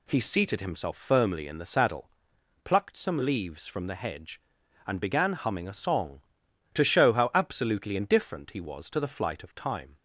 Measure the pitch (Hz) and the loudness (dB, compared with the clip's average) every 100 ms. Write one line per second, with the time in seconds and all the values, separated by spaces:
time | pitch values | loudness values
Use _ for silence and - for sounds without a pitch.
0 | - 127 - 196 202 107 95 82 87 - | 0 0 2 2 0 -2 -4 -6 -8 -8
1 | - 131 110 82 73 78 87 135 117 71 | 2 4 4 0 -6 -10 -2 2 2 0
2 | - _ _ _ _ _ - 190 - - | -14 _ _ _ _ _ 0 0 0 -6
3 | - 165 131 131 90 76 - 101 90 92 | -2 0 0 0 -4 -10 -10 -6 -6 -6
4 | 117 76 80 - _ _ _ _ - 98 | -8 -8 -14 -16 _ _ _ _ -8 -4
5 | 98 143 190 185 113 95 90 98 - 143 | 0 0 0 -2 -4 -4 -8 -6 -2 -2
6 | 80 69 _ _ _ _ _ - 143 - | -2 -12 _ _ _ _ _ 0 4 8
7 | 135 113 120 185 190 - 117 104 104 98 | 6 6 2 2 0 -2 0 -2 -2 -4
8 | 101 220 - 78 73 98 82 69 - 151 | 2 2 2 -12 -10 -10 -8 -10 -6 -4
9 | 143 - 87 78 - - 139 101 71 73 | -4 -2 -2 -2 -12 -6 -4 -4 -8 -20